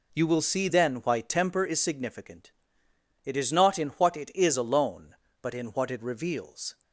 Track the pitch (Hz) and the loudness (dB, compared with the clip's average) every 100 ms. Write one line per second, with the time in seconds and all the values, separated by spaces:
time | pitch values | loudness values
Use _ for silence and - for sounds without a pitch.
0 | _ 147 160 160 - 190 190 175 160 127 | _ -2 2 2 2 -2 2 4 2 0
1 | 123 120 - 170 185 185 190 160 - 143 | 0 0 0 -2 0 -2 -2 -2 -4 -4
2 | 120 - - 87 _ _ _ _ _ _ | -8 -10 -18 -20 _ _ _ _ _ _
3 | _ _ - 135 127 160 196 190 147 - | _ _ -6 -4 0 4 4 4 -6 2
4 | 175 156 143 185 175 127 117 143 131 87 | 0 2 -10 0 2 2 2 2 0 -4
5 | 78 _ _ _ 127 123 117 117 127 123 | -20 _ _ _ -8 -8 -6 -4 -4 -4
6 | 117 113 175 139 78 - - - _ | -8 -6 -6 -6 -8 -12 -14 -14 _